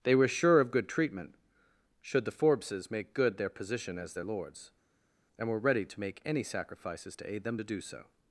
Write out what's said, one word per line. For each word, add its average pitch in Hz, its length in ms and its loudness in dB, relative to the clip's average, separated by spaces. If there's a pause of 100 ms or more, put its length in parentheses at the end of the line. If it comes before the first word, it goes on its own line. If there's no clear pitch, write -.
They 127 120 6
were 131 120 6
sure 170 320 6
of 127 120 2
good 123 180 0
treatment 95 460 -2 (640)
should 127 240 0
the 131 60 -2
Forbeses 113 580 0
make 107 240 -6
good 120 240 2
their 98 120 -2
position 98 500 -6
as 87 160 -10
their 87 100 -6
lords, 90 480 -8 (680)
and 113 120 -2
were 113 80 -2
ready 117 260 2
to - 160 -12
make 98 240 -6
any 151 180 -2
sacrifices 90 760 -8
to - 140 -12
aid 101 140 -6
them 117 140 -4
to 110 80 -6
do 104 160 -6
so. - 260 -14 (240)